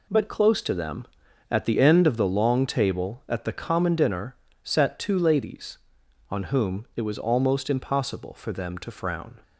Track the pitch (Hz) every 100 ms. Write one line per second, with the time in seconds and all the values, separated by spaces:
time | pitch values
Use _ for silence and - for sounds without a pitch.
0 | _ 214 214 - 214 214 - 90 80 76
1 | 120 _ _ _ _ 110 - 113 139 170
2 | 170 113 98 98 113 123 135 - 101 90
3 | 92 120 - 120 - - - 170 175 165
4 | 135 90 110 - _ _ - - 143 -
5 | - 190 170 151 107 - - - _ _
6 | _ _ _ 101 92 135 101 95 110 -
7 | 107 104 - 123 131 135 - 135 - 139
8 | 139 - - - - 92 87 90 - -
9 | 92 82 - - _